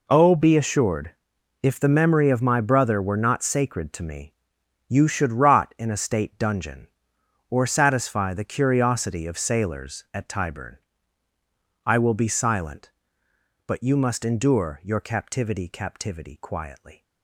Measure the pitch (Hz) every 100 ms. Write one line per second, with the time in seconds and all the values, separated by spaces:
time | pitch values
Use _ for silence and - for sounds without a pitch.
0 | _ 147 175 170 160 156 135 151 110 78
1 | 78 _ _ _ _ _ 135 - 143 147
2 | 165 160 143 123 127 120 107 135 123 104
3 | 95 101 117 120 - 143 139 92 80 -
4 | 82 71 71 _ _ _ _ _ _ 127
5 | 151 - 139 113 143 123 73 - 113 107
6 | - 113 107 _ 110 101 78 67 60 _
7 | _ _ _ _ _ 123 127 - 143 131
8 | - 107 95 92 104 - 135 127 123 120
9 | 107 87 82 85 - 117 98 69 67 -
10 | _ 101 - 104 87 71 60 64 _ _
11 | _ _ _ _ _ _ _ _ - 117
12 | 117 107 113 - 117 104 78 71 _ _
13 | _ _ _ _ _ _ - 110 120 139
14 | 127 113 117 117 139 123 82 71 92 107
15 | - 113 - - 110 95 87 - 95 _
16 | 110 82 71 73 - 87 76 65 - -
17 | _ _